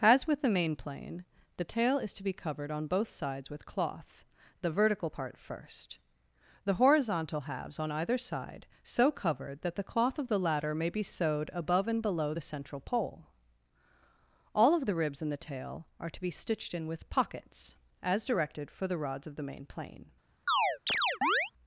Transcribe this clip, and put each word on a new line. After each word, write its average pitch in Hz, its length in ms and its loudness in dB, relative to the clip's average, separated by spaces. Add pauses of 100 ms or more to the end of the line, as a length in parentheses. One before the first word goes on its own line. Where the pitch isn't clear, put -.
As 233 220 8
with 294 160 2
the 262 80 4
main 170 260 4
plane, 147 500 -8 (320)
the 175 60 -2
tail 240 360 2
is 208 140 -4
to - 100 -12
be 190 100 0
covered 147 380 -4
on 151 160 -2
both 196 240 0
sides 139 400 -6
with 147 160 -10
cloth, - 580 -4 (380)
the 170 80 2
vertical 196 400 2
part 135 280 -6
first; - 640 -12 (640)
the 196 120 2
horizontal 214 680 4
halves 143 400 -6
on 156 100 -2
either 175 260 0
side - 480 -6 (160)
so 269 300 4
covered 139 500 -2
that 175 140 -2
the 202 80 -2
cloth 240 340 0
of 269 120 -4
the 202 100 4
latter 151 340 2
may 160 160 0
be 208 140 -2
sewed 156 500 0
above 180 360 2
and 226 120 0
below 165 320 0
the 156 120 -2
central 139 360 -6
pole. 165 520 -4 (1200)
All 247 200 8
of 294 100 0
the 202 100 0
ribs 156 280 0
in 151 80 -2
the 143 60 -2
tail 131 500 -8 (120)
are 165 120 -6
to - 100 -12
be 185 80 -2
stitched - 460 -4
in 160 120 -4
with 160 220 -8
"pockets," - 680 -4 (280)
as 202 200 2
directed 151 480 -2
for - 160 -4
the 175 120 -2
rods 139 280 -4
of 147 80 -10
the 143 140 -6
main 139 160 -10
plane. - 460 -12 (1600)